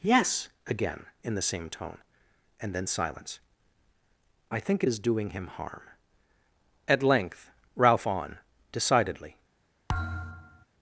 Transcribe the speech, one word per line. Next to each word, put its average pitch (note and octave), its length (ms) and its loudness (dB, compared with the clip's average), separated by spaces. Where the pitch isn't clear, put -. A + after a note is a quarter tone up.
"Yes!" A3+ 460 2
again, G2 400 -4
in A2+ 120 -4
the F#2+ 80 -2
same E2 260 -4
tone; E2 300 -10
and G#2 140 -6
then F#2 140 -4
silence. - 520 -6
"I A2+ 100 -4
think F#3+ 240 0
it C#3 60 4
is A2+ 140 0
doing G#2+ 300 0
him F#2 180 -10
harm," - 340 -10
at C3+ 160 4
length C3 480 2
Ralph A#2+ 320 6
on, F2+ 320 -4
decidedly. G2 680 0